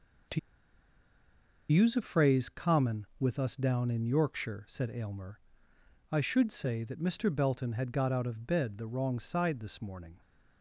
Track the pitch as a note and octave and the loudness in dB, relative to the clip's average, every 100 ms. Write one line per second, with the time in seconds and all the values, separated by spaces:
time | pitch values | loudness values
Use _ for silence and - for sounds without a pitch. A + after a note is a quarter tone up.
0 | _ _ _ D3+ _ _ _ _ _ _ | _ _ _ -8 _ _ _ _ _ _
1 | _ _ _ _ _ _ - D#3 A#3 A3+ | _ _ _ _ _ _ 2 4 4 2
2 | - E3 C#3+ C3 A#2+ - F3 D#3+ B2+ G#2+ | 0 4 6 4 0 -4 2 4 4 -2
3 | G#2 - C3 C3 C3 - C3 B2 B2 A#2 | -8 -2 -2 0 -4 0 0 2 0 0
4 | A2+ C#3+ D3 - - G2+ G2+ - A#2+ A#2 | 2 2 2 -2 -8 -8 -10 -6 -4 -4
5 | G#2+ G2 F#2+ G#2+ - - _ _ - _ | -6 -6 -10 -14 -20 -20 _ _ -20 _
6 | _ D#3 C3+ C4 A3+ - C3+ A2+ A2+ C3+ | _ -2 2 2 2 0 -2 -2 -4 -2
7 | F3 - A3 D3 C#3 B2+ B2 A2+ B2+ C#3 | -2 0 0 2 2 2 -2 -2 -2 0
8 | C3 B2+ B2 A2+ A#2 E3+ A#2+ G2+ A2+ B2+ | 2 0 -2 -6 -2 0 0 -4 -6 -2
9 | C3+ A#2+ - F3 F3 C3+ G#2+ - G#2 F#2 | 0 -2 -2 -2 0 -2 -8 -8 -8 -8
10 | E2+ E2+ _ _ _ _ | -12 -18 _ _ _ _